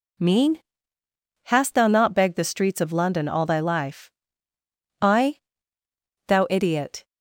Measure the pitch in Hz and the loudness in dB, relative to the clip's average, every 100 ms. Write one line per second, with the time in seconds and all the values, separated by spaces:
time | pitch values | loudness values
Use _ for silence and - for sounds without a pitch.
0 | _ _ 175 202 294 311 _ _ _ _ | _ _ 0 2 2 -2 _ _ _ _
1 | _ _ _ _ - 247 277 262 226 214 | _ _ _ _ -2 -2 0 2 4 4
2 | 226 196 190 170 165 - 196 - 165 165 | 2 2 0 -2 -6 -2 -4 -2 -4 -2
3 | 180 175 147 160 165 160 165 170 139 - | -2 -2 -4 -4 -2 -2 -2 -4 -6 -12
4 | - _ _ _ _ _ _ _ _ _ | -20 _ _ _ _ _ _ _ _ _
5 | 202 214 269 - _ _ _ _ _ _ | 0 2 0 -4 _ _ _ _ _ _
6 | _ _ - 190 190 190 180 156 139 - | _ _ 0 0 2 0 0 -2 -6 -14
7 | _ _ | _ _